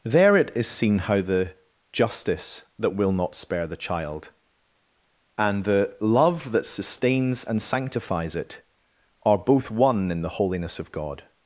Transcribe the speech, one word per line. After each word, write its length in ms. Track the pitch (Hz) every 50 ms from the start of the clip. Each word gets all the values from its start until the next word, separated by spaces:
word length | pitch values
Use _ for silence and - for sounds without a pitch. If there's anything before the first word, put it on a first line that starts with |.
| _
There 320 | 117 117 165 190 202 202
it 160 | 190 147 - -
is 120 | 120 117
seen 300 | - - - 123 107 104
how 240 | 98 87 - 104 101
the 320 | 92 95 95 92 92 90 - _ _ _ _ _ _ _ -
Justice 680 | - 117 110 - - - - 87 85 - - - - - _ _ -
that 160 | 110 98 92
will 160 | 98 101 95
not 240 | 95 92 90 - -
spare 320 | - - - 92 87 85
the 100 | 78 82
child, 540 | - - - 90 85 80 73 76 78 - - _ _ _ _ _ _ _ _ _ _ _ _ _ _ _ _ _ _ _ _ _
and 260 | - 107 104 101 101 92
the 320 | 104 101 98 101 - - -
Love 500 | 104 107 113 127 151 175 175 160 143 123 110
that 120 | 117 -
sustains 760 | - - - - - - - - 123 131 131 131 127 127 123 -
and 180 | - 113 107
sanctifies 720 | - - - 131 131 135 - 120 - - 92 85 82 82 82
it, 280 | 82 - - - - _ _ _ _ _ _ _ _ _ _ _ _
are 160 | _ - -
both 320 | 196 - - 139 135 127 -
one 400 | 110 113 131 135 120 101 95 90
in 140 | 85 85 82
the 140 | 85 -
Holiness 420 | - 101 92 92 90 87 82 - -
of 120 | 82 -
God. 340 | - 80 76 73 71 - - _ _ _ _